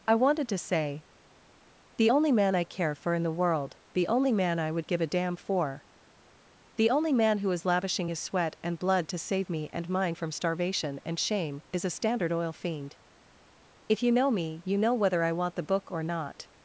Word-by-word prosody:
I 225 - +7
wanted 275 +3 +3
to 200 - 0
say: 155 -4 -2 0.9
"The 225 0 +6
only 290 +5 +5
man 200 -5 +4
I 175 - +3
care 170 -3 -2
for 170 +3 -2
in 170 0 0
the 165 -1 -2
world; 165 -6 0 0.2
the 180 -1 +1
only 260 +4 +3
man 185 -6 +2
I 160 -1 -1
would 165 -1 -3
give 175 -1 -1
a 165 - +2
damn 180 +2 -1
for; 175 -7 -3 0.9
the 225 0 +5
only 300 +4 +2
man 220 -4 +4
who 200 -1 0
is 175 -1 -3
lavishing 180 -1 +1
his 170 -2 -4
sweat 175 -4 -2
and 170 0 -3
blood 185 -2 +1
to 180 - -4
save 190 +2 -2
me 155 -3 -4
and 170 +1 -5
mine 185 -2 0
from 165 -1 -6
starvation 165 -3 -1
and 165 0 -4
shame, 160 -10 -1
is 180 0 -2
a 185 - 0
Standard 220 -1 -1
Oil 170 -1 -1
fiend. 155 -4 -7 0.9
If 215 +2 +2
you 240 0 +4
know 255 +3 +4
me, 165 -7 -2
you 195 +1 +1
know 220 +4 +3
whether 190 -8 +2
I 165 - +2
want 180 +1 -2
the 175 -1 -5
book 195 0 0
or 165 -3 -4
not." 160 -3 -5
180 Hz, 215 wpm, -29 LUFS, 165-200 Hz, 0.9 s, I